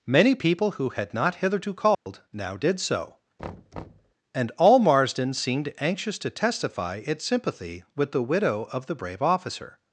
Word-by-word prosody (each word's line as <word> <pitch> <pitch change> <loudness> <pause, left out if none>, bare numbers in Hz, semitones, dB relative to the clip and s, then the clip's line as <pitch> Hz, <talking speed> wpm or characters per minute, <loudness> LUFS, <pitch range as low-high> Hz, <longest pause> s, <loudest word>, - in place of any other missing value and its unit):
Many 265 - +6
people 175 -1 +1
who 135 -7 -3
had 105 -4 -6
not 175 +1 +1
hitherto 190 +1 -2
called 185 - 0
now 100 -2 -8
did 185 - 0
so, 185 - -3 1.2
and 125 -3 -2
all 200 +10 +9
Marsden 135 - +3
seemed 135 +2 -2
anxious 190 +6 -2
to - - -5
testify 215 - -3
its 155 +1 -4
sympathy 90 - -4
with 145 0 -1
the - - 0
widow 120 - 0
of 130 -1 -6
the 175 - -4
brave 90 - -10
officer. 185 - -1
155 Hz, 155 wpm, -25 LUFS, 125-195 Hz, 1.2 s, all